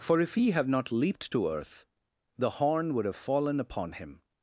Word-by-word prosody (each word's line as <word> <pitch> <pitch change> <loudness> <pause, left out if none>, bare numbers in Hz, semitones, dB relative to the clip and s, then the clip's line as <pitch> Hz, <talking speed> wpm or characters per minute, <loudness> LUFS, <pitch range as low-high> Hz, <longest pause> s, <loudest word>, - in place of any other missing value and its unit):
For 165 0 +4
if 170 -1 +1
he 235 +1 +4
have 150 -9 +2
not 130 -2 +1
leaped 150 - 0
to - - +1
earth 75 -2 -8 0.5
the - - +1
horn 155 +1 +1
would 110 -3 0
have 100 - -3
fallen 145 +1 0
upon 95 -9 -5
him. 75 -4 -14
140 Hz, 205 wpm, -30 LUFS, 115-160 Hz, 0.5 s, For